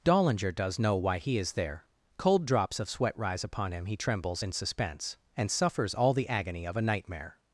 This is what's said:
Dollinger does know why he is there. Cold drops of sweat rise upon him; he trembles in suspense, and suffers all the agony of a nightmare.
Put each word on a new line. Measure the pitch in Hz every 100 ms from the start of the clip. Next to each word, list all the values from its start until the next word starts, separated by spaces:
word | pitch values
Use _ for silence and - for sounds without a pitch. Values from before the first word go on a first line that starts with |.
Dollinger | 165 190 175 107 95
does | 87 95 92
know | 110
why | 98 92 92
he | 139 120
is | 90
there. | - 80 73 _ _ _ -
Cold | 185 196
drops | 139 123 95 -
of | 104
sweat | - 120 -
rise | 101 92
upon | - - 98
him; | 87
he | 92 107
trembles | - 104 87 90
in | 101
suspense, | - - - 98 71 - - _ -
and | 104
suffers | - 175 - 104
all | 107 127
the | 135 123
agony | 113 92 85 85
of | 101
a |
nightmare. | 110 104 - 82 80 - _